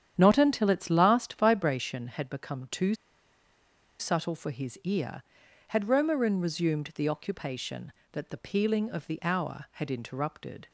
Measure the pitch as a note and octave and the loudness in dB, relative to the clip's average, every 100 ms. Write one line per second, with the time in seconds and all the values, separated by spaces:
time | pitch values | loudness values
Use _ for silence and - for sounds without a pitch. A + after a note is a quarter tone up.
0 | _ - F#3 G#3+ D4 - G3+ F#3+ - E3 | _ 6 6 8 4 4 2 2 2 6
1 | F#3+ B3 - - A3 A3+ E3 B2+ - B2+ | 6 4 0 2 2 4 0 -2 -4 -8
2 | A#2 - C3 C3+ - C3+ B2+ - F#3 A3 | -8 -8 -6 -8 -8 -10 -8 -2 -2 -2
3 | _ _ _ _ _ _ _ _ _ _ | _ _ _ _ _ _ _ _ _ _
4 | - E3 F3 E3 D#3+ A#2+ C3 - F3 G3 | -2 -2 -2 -6 -8 -6 -8 -6 -4 -4
5 | B2+ - _ _ _ _ _ A3 G3+ C4 | -4 -10 _ _ _ _ _ -2 2 2
6 | D#4 D4+ A3+ F#3+ F3 D#3 E3+ D3+ D3 - | 4 2 2 2 0 0 0 0 -4 -2
7 | D3 D3+ - F#3 D3 B2+ - B2 B2 - | -2 -2 -6 -8 -8 -8 -8 -10 -12 -18
8 | _ D3 - C#3+ - G3+ G#3+ G#3+ G#3+ D#3+ | _ -10 -8 -12 -4 0 0 0 -2 -6
9 | - D#3 E3+ F#3 D3+ C#3 - - C#3 B2 | -6 -6 -2 -2 -4 -8 -16 -8 -6 -6
10 | A2+ C3 D3+ - C3 G2 - | -6 -6 -6 -6 -14 -14 -16